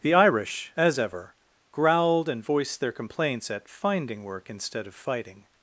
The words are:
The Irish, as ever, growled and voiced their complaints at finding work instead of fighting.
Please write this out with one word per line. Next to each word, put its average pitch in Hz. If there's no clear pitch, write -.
The 156
Irish, 151
as 165
ever, 92
growled 165
and 120
voiced 143
their 123
complaints 123
at 104
finding 139
work 95
instead 104
of 98
fighting. 107